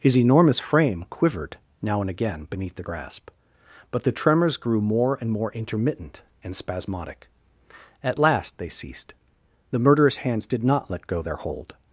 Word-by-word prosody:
His 130 Hz, -2 st, +6 dB
enormous 130 Hz, +3 st, +7 dB
frame 140 Hz, -, +1 dB
quivered 165 Hz, -2 st, -2 dB, 0.2 s
now 105 Hz, -1 st, -2 dB
and 95 Hz, -, -3 dB
again 90 Hz, -5 st, -5 dB
beneath 95 Hz, -2 st, -7 dB
the 90 Hz, -, -12 dB
grasp; 85 Hz, -6 st, -10 dB, 0.6 s
but -, -, -3 dB
the -, -, +1 dB
tremors 160 Hz, 0 st, +3 dB
grew 115 Hz, -2 st, -1 dB
more 115 Hz, +6 st, +1 dB
and 115 Hz, -, -5 dB
more 110 Hz, 0 st, -2 dB
intermittent 110 Hz, -, -5 dB, 0.2 s
and 90 Hz, 0 st, -8 dB
spasmodic. 90 Hz, -5 st, -5 dB, 0.7 s
At -, -, -2 dB
last -, -, +2 dB
they -, -, -8 dB
ceased. -, -, -6 dB, 0.6 s
The 125 Hz, -, -1 dB
murderous 140 Hz, +2 st, +6 dB
hands 115 Hz, -4 st, -1 dB
did 125 Hz, -3 st, -3 dB
not 140 Hz, +2 st, +1 dB
let 90 Hz, -2 st, -8 dB
go 85 Hz, -3 st, -4 dB
their 80 Hz, -2 st, -6 dB
hold. -, -, -10 dB
110 Hz, 165 wpm, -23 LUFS, 90-135 Hz, 0.7 s, enormous